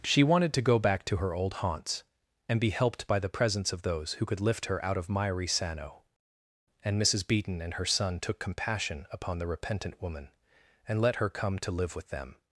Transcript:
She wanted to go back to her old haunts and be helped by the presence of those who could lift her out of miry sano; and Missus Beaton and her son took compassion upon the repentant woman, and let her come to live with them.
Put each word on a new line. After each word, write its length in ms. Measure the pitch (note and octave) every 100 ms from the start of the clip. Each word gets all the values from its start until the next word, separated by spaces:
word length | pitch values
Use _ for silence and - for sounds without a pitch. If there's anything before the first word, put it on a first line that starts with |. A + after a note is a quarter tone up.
She 200 | - -
wanted 300 | C#3+ F3 F3
to 80 | C#3
go 180 | B2 A#2
back 260 | A2 F#2+
to 120 | - F#2+
her 160 | F#2+
old 220 | E2+ F#2+
haunts 480 | - F#2+ D#2+ - - _ _ _ _ -
and 100 | A#2
be 120 | A2
helped 340 | - B2 -
by 140 | - G2+
the 100 | F#2+
presence 440 | - A#2 G2+ F#2+
of 100 | F2+
those 320 | F2+ E2 D2+
who 120 | -
could 160 | G#2+ G2
lift 260 | G#2 A2+ -
her 160 | F#2+
out 120 | F#2 F#2+
of 120 | F2
miry 400 | G2 G2+ F2+ F2+
sano; 560 | - F2+ D#2 D2 - _ _ _ _ _ _ _ _
and 140 | G#2+ G#2
Missus 260 | G#2 G#2+
Beaton 360 | - G#2+ G2 F2
and 140 | E2+
her 100 | -
son 360 | F#2 - G2 F2+
took 180 | - -
compassion 680 | - - - G#2+ - D2+ -
upon 280 | - - F2
the 100 | E2+
repentant 520 | E2 - G#2 F#2 -
woman, 300 | F2+ D#2 C#2+ _ _ _ _ _ -
and 160 | A2
let 140 | A#2 -
her 120 | G#2
come 300 | - G#2 F#2+
to 140 | -
live 240 | F2 F2+ F2+
with 140 | -
them. 260 | C#2 C2 - _